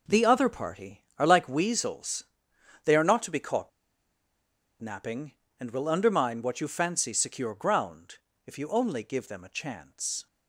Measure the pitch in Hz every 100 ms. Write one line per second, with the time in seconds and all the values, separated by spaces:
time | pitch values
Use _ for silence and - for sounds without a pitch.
0 | - 214 226 247 262 - 90 90 98 101
1 | _ - 151 175 165 135 202 233 107 71
2 | - - - _ _ _ _ - - 156
3 | 165 226 214 151 - 117 - _ _ _
4 | _ _ _ _ _ _ _ _ 113 98
5 | 117 117 147 _ _ _ 123 127 151 165
6 | 226 180 127 117 120 - 151 - 175 170
7 | - 107 - - 117 101 185 202 95 80
8 | - - _ _ - 127 151 214 247 131
9 | 104 131 - 95 87 - 151 98 69 -
10 | - - - _